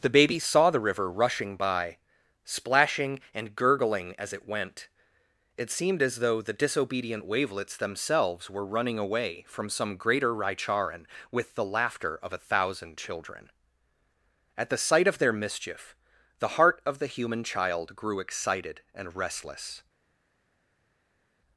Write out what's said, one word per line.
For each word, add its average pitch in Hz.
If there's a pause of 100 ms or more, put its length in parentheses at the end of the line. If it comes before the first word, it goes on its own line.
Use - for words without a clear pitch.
The 131
baby 147
saw 160
the 123
river 101
rushing 101
by, 90 (460)
splashing 139 (160)
and 107
gurgling 110
as 101
it 98
went. 101 (720)
It 120
seemed 180
as 127
though 117
the 107
disobedient 123
wavelets 101
themselves 101
were 101
running 113
away 101
from 107
some 104
greater 120
Raicharan 98 (260)
with 120
the 110
laughter 98
of 92
a 90
thousand 92
children. 80 (1040)
At 117
the 123
sight 165
of 190
their 123
mischief, - (440)
the -
heart 170
of 139
the 143
human 117
child 90
grew 104
excited 92 (140)
and 90
restless. - (1700)